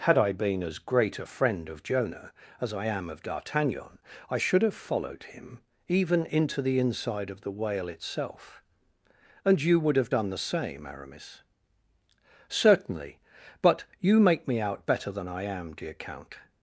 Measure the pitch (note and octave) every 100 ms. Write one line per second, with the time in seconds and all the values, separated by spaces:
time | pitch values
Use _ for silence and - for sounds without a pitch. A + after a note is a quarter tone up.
0 | - D3 G#2 F#2+ G#2 F#2+ E2+ D#2 - B2+
1 | G#2+ - G2 - C3 F#2+ D#2+ D#2 - B2+
2 | G#2 E2 - _ - - A#2 G2+ A2 G2+
3 | F2 D#2 - D#2 - D3+ D3 C2 - -
4 | - - - B2 - F#3 A3 - - A#2+
5 | C#2 C2+ - - - A#2+ _ _ - F#3
6 | E3+ E3+ E3 D#3 D#3 - C3 C3 B2+ A2+
7 | - G#2 G2 G2 G2+ G2+ G#2+ G2+ F2+ E2+
8 | - - C3+ - - - _ _ _ _
9 | _ _ _ - G3 F#3 D#3 E3+ D#3 C3+
10 | A#2 A#2+ G#2 F#2 - E3+ G#2 C#2+ C#2+ C#2
11 | C#2 C#2+ - - _ _ _ _ _ _
12 | _ _ _ _ _ - A3 G3 - E2+
13 | C#2+ - _ - - - F#3 - - _
14 | F3 A3 G3 E3+ - A#2 G#2 G2+ - B2
15 | - G2 F2+ F2+ G2+ F#2 E2+ E2 D#2+ D#2
16 | - C#2 - - - _